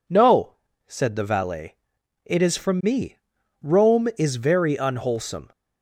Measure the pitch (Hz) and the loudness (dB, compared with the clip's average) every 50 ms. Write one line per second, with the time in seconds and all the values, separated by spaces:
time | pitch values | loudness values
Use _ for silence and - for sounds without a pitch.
0 | _ _ 170 196 233 254 208 117 - - _ _ _ _ _ _ _ _ - - | _ _ 2 4 6 6 6 4 2 -4 _ _ _ _ _ _ _ _ -6 -4
1 | 139 120 104 110 104 101 110 95 95 90 87 78 78 87 _ _ _ _ _ _ | -4 -4 -2 -4 -4 -2 -2 -2 -2 -4 -8 -10 -12 -16 _ _ _ _ _ _
2 | _ _ _ _ _ - 175 170 180 175 175 - - 190 190 185 180 208 262 254 | _ _ _ _ _ -4 -2 0 0 0 -2 -2 -4 -2 -2 -2 -2 -2 -2 -2
3 | 107 - _ _ _ _ _ _ _ _ _ _ - 143 160 196 214 220 226 233 | -6 -8 _ _ _ _ _ _ _ _ _ _ -4 2 2 4 6 6 4 2
4 | 233 233 - - 156 147 127 120 117 143 175 185 175 151 143 - 131 135 131 120 | 0 -2 -2 -2 -2 -2 -2 -2 0 0 0 2 2 0 -2 -2 -2 -4 -4 -4
5 | - 127 117 113 - - - 82 69 _ _ _ _ _ _ _ | -4 -4 -4 -4 -6 -10 -12 -12 -14 _ _ _ _ _ _ _